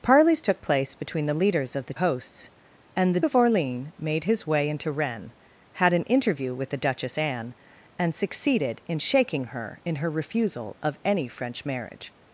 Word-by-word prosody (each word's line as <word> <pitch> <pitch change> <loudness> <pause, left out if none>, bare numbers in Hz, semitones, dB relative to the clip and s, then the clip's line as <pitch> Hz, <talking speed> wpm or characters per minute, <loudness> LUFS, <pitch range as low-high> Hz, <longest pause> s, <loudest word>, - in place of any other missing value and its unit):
Parleys 310 +5 +7
took 195 -3 +1
place 135 -2 0
between 155 -3 -4
the 150 - +1
leaders 160 -6 +1
of 135 -2 -3
the - - -8
hosts; 165 -10 -1 0.5
and 185 -1 +4
the - - +3
Of 300 - +1
Orleans 160 - +3
made 155 0 -2
his 220 0 +2
way 150 -1 +2
into 150 +1 -2
Rennes, 140 -7 -4 0.4
had 180 -1 +5
an 170 - +2
interview 205 - +1
with 135 +1 -6
the 140 - -2
Duchess 130 -2 -2
Anne, 125 -6 -2 0.4
and 170 -2 +1
succeeded 225 +4 0
in 165 -2 -2
shaking 165 - +2
her 115 -3 -9
in 170 -2 -2
her 165 +3 -2
refusal 160 - -2
of 150 -1 -2
any 185 -10 +1
French 120 +2 -7
marriage. 130 -5 -7
155 Hz, 180 wpm, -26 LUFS, 135-185 Hz, 0.5 s, Parleys